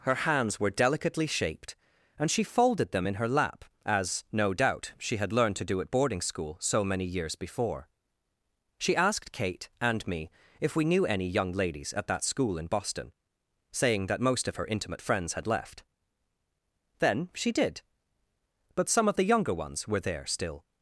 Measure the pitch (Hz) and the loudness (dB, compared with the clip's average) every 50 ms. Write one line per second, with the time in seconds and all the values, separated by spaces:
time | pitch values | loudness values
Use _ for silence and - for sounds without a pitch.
0 | - 131 131 - - 165 151 139 120 107 - - 104 101 98 - 123 127 151 151 | 2 0 0 2 2 2 4 4 2 0 0 0 0 0 4 4 4 4 4 2
1 | - 165 - 160 160 147 - - 101 82 78 - - - - _ _ _ _ _ | -2 -2 0 0 -2 -2 0 0 0 -2 -2 -6 -14 -18 -18 _ _ _ _ _
2 | _ _ _ - 151 160 - - 208 - - - 240 254 240 175 120 - - 95 | _ _ _ -2 0 0 2 0 0 2 4 4 4 4 4 2 0 0 0 0
3 | 90 98 95 98 117 117 131 151 135 92 - - - _ _ _ _ - 107 98 | 0 0 0 0 -2 0 2 2 0 0 -4 -12 -20 _ _ _ _ 0 0 0
4 | 92 87 - - - _ - 107 104 98 95 87 135 123 82 - - - - - | 0 -2 -4 -8 -8 _ 0 0 2 2 2 2 2 2 0 -2 -8 -14 -14 -10
5 | - - 127 98 104 90 107 120 120 107 95 - 107 - 98 92 80 - - 127 | -6 -4 -2 -2 -2 0 2 2 2 2 0 -4 -2 -2 -2 -2 -2 0 0 2
6 | 143 135 107 87 - - - - 82 76 78 - - - - 113 101 98 95 92 | 2 2 0 -2 -4 -6 -6 -6 -8 -8 -8 -6 -4 0 0 2 2 0 0 -2
7 | 95 90 90 92 80 78 - _ 95 - - - 120 104 78 67 65 _ _ _ | -2 -2 -2 -4 -4 -4 -6 _ -10 -8 -4 -4 -2 -2 -2 -6 -10 _ _ _
8 | _ _ _ _ _ _ _ _ _ _ _ _ _ _ _ _ - - 180 - | _ _ _ _ _ _ _ _ _ _ _ _ _ _ _ _ 0 0 2 4
9 | 175 202 208 - - - - - 113 92 90 - - - _ _ 123 120 113 107 | 4 2 2 -2 -8 -10 -6 -4 -2 -2 -2 -6 -12 -18 _ _ 0 0 0 0
10 | - - 87 80 80 - _ _ _ _ _ - - 151 - 160 156 160 175 190 | -2 -4 -4 -4 -6 -10 _ _ _ _ _ -4 -4 -2 0 2 2 4 4 4
11 | 180 - 107 95 92 90 90 104 95 92 90 98 98 87 76 71 69 - - - | 4 2 2 0 0 0 0 0 0 0 0 0 0 0 -2 -6 -10 -6 -6 -6
12 | - - 95 82 - - - - 135 110 90 80 80 82 110 104 - - - - | -2 -2 -4 -2 -2 -4 0 0 0 0 0 -4 -2 -2 -2 -2 -2 -4 -8 -8
13 | 62 58 _ _ _ _ _ _ _ _ _ _ _ _ - - 147 123 113 98 | -10 -10 _ _ _ _ _ _ _ _ _ _ _ _ -2 2 4 4 4 2
14 | 95 92 104 - 120 131 127 - - 101 - - 87 80 110 104 - 92 85 - | 2 0 0 2 2 2 2 2 -2 -4 -4 -4 -4 -2 -2 -4 -2 -6 -8 -8
15 | - - 117 98 87 80 - 82 78 - 92 76 - - - - _ _ _ _ | -2 0 0 0 0 -4 -6 -4 -2 -2 -2 -2 -4 -8 -18 -20 _ _ _ _
16 | _ _ _ _ _ _ _ _ _ _ _ _ _ _ _ _ _ _ _ _ | _ _ _ _ _ _ _ _ _ _ _ _ _ _ _ _ _ _ _ _
17 | 165 135 101 120 175 180 - - - 240 226 320 269 104 - - _ _ _ _ | 2 2 2 0 -4 -6 -8 -4 -4 0 2 2 0 0 -2 -8 _ _ _ _
18 | _ _ _ _ _ _ _ _ _ _ _ _ _ _ _ - 175 - - 240 | _ _ _ _ _ _ _ _ _ _ _ _ _ _ _ -2 0 2 2 4
19 | 220 208 - - 190 190 233 226 180 120 92 82 78 69 69 - - - 104 98 | 4 4 4 2 4 4 4 2 2 0 -2 -2 -4 -6 -8 -10 -2 0 -2 0
20 | - - 85 71 69 - - - 92 85 73 73 _ _ _ _ | 0 -2 -4 -4 -6 -6 -6 -4 -4 -6 -6 -10 _ _ _ _